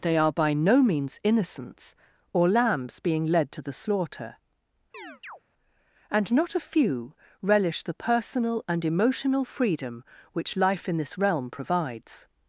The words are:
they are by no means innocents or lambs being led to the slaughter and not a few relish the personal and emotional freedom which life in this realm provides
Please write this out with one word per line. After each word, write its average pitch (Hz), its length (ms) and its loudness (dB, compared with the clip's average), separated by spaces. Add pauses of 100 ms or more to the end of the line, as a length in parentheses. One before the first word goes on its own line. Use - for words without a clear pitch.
they 165 160 2
are 156 140 4
by 151 220 0
no 180 280 4
means 151 420 0
innocents 196 720 -2 (380)
or 175 160 4
lambs 196 500 0
being 160 260 0
led 156 280 2
to - 80 -10
the 185 120 -6
slaughter 170 640 -4 (1700)
and 214 220 0
not 294 240 2
a 359 40 0
few 147 540 0 (280)
relish 196 420 2
the 175 100 -6
personal 233 720 -2
and 170 160 -2
emotional 247 640 2
freedom 135 580 -2 (300)
which - 240 -4
life 190 320 2
in 165 80 0
this 151 200 -4
realm 170 340 0
provides 139 760 -4 (220)